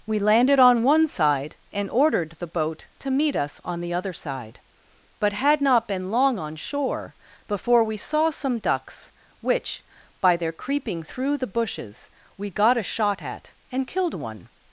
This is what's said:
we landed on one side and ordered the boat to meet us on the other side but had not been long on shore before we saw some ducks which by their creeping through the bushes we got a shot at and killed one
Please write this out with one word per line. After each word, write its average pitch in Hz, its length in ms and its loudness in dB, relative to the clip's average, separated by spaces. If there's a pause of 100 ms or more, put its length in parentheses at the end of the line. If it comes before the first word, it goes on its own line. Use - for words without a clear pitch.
we 220 100 0
landed 233 420 4
on 247 220 6
one 302 260 4
side 147 500 0 (140)
and 202 180 -4
ordered 226 500 2
the 170 80 -6
boat 160 400 -4 (120)
to 269 120 -4
meet 269 240 0
us 147 280 -4
on 175 180 -4
the 175 120 -4
other 185 200 -2
side 131 460 -8 (600)
but 208 140 0
had 277 280 2
not 262 260 2
been 185 220 -4
long 247 300 2
on 156 160 -6
shore 156 600 -4 (320)
before 233 360 2
we 220 140 -2
saw 311 340 0
some 254 260 -2
ducks - 540 -4 (300)
which - 440 -2 (340)
by 175 180 4
their 165 140 -2
creeping 214 520 -4
through 277 340 -2
the 254 100 -4
bushes 185 600 -6 (280)
we 202 120 -6
got 226 280 2
a 220 60 -4
shot 208 380 -2
at 127 320 -8 (180)
and 262 160 -2
killed 359 260 -2
one 110 340 -8 (260)